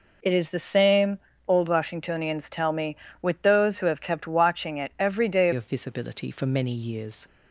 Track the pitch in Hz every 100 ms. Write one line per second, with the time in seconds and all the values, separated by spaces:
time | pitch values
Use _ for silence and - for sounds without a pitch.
0 | _ _ 185 180 165 170 - 196 196 202
1 | 202 202 _ _ - 180 170 165 151 170
2 | 165 165 160 156 - - 160 156 156 151
3 | - - 180 165 196 208 208 202 180 147
4 | - 165 165 165 170 170 165 147 139 -
5 | 196 196 233 185 175 131 - 135 - 120
6 | 117 - 127 - 135 131 127 120 117 113
7 | 110 - - _ _